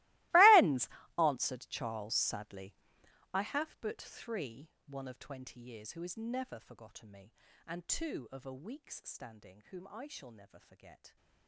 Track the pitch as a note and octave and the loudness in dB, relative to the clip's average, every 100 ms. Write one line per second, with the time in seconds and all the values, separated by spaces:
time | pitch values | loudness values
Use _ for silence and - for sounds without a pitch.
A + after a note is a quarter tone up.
0 | _ _ _ E4+ G#4 G4+ F#3+ B2+ - - | _ _ _ 10 12 12 10 2 -2 -10
1 | - - D#3+ C3 - B2+ - - A#2+ A2+ | -8 2 2 2 -4 -6 -8 -6 -4 -4
2 | G#2 - - G#2 G#2 G2 G2 _ _ _ | -2 -2 -2 -4 -8 -10 -12 _ _ _
3 | - - _ F#3+ G#3 C#4 D#4+ - G#3+ - | -20 -20 _ -2 0 -2 -4 -4 -6 -6
4 | - - - A3 B2+ A2+ D#3 _ - C#3 | -12 -14 -6 -4 -4 -8 -18 _ -10 -8
5 | C3+ B2 - C3+ C3 B2 A#2+ A2+ G#2+ E3 | -8 -10 -12 -10 -10 -12 -12 -10 -10 -8
6 | F3 - A3+ B3 B3+ A2+ - A#2 A2 - | -6 -6 -4 -4 -4 -10 -12 -18 -16 -16
7 | G#2+ G2 G2+ _ - - - F3 - - | -16 -16 -18 _ -20 -20 -10 -10 -4 -4
8 | D#4+ F#3 A#2 C3+ C3+ C3 E3+ D4 - - | -2 -6 -8 -10 -10 -10 -10 -12 -12 -14
9 | - - A#2+ A2 G2+ G2 - F#3 - G#3+ | -12 -12 -14 -14 -18 -20 -14 -14 -12 -12
10 | D4 - C3 A2 G2+ - - F#2+ F#2 D#2+ | -12 -12 -12 -16 -18 -20 -20 -20 -20 -20
11 | - _ _ _ | -20 _ _ _